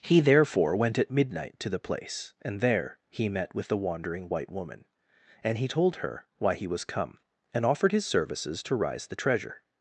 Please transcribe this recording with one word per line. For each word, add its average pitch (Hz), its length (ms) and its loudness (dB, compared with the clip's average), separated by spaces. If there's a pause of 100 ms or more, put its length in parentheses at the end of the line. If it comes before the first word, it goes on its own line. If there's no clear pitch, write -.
He 170 180 6
therefore 139 560 6
went 113 220 2
at - 140 0
midnight 127 480 -2
to - 100 -6
the 92 100 -4
place, - 640 -8
and 101 180 -6
there 104 380 0 (100)
he 110 220 -2
met 95 240 -4
with - 160 -4
the 107 100 0
wandering 87 540 -4
white 82 220 -4
woman, 87 340 -10 (580)
and 113 140 0
he 127 100 -2
told 170 300 2
her - 300 -8 (100)
why 98 160 2
he 95 140 -4
was 85 180 -4
come, - 320 -6 (340)
and 117 140 0
offered 147 280 2
his 208 120 0
services - 600 -2
to 139 100 -2
rise 71 320 -2
the - 80 -10
treasure. - 480 -2 (180)